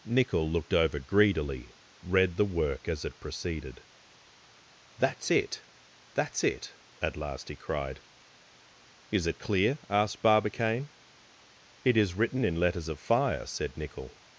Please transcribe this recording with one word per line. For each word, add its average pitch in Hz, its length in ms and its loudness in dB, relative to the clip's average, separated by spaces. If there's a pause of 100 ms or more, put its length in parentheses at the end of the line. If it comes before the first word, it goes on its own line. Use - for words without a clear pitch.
Nicholl 107 480 0
looked 82 220 0
over 80 260 2
greedily 73 760 2 (260)
read 92 340 2
the 104 100 2
work 82 420 -2
as 80 180 -4
it 71 140 -6
proceeded. 71 640 -8 (1120)
"That's - 320 -2
it! - 340 0 (500)
that's - 300 -4
it!" - 320 -4 (260)
at 78 160 -4
last 73 320 -6
he 87 60 -8
cried. 69 460 -6 (1080)
"Is 90 160 0
it 82 120 -2
clear?" 107 400 0 (100)
asked 104 340 0
Barbicane. 110 680 2 (960)
"It 123 120 4
is 98 180 4
written 127 300 0
in 85 120 2
letters 85 320 0
of 78 120 -6
fire," 113 460 0
said - 300 -6
Nicholl. 71 440 -8 (180)